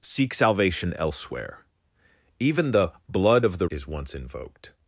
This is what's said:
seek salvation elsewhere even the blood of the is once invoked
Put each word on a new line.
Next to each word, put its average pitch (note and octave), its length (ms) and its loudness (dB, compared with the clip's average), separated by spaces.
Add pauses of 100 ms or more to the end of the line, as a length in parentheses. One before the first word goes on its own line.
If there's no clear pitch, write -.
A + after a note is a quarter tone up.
seek - 320 -2
salvation F#2+ 600 2
elsewhere - 680 -6 (760)
even D3 320 0
the G2 200 4 (160)
blood A2+ 380 4
of F2+ 160 0
the F2+ 100 0
is D2+ 160 -8
once D2+ 300 -10
invoked - 560 -14 (160)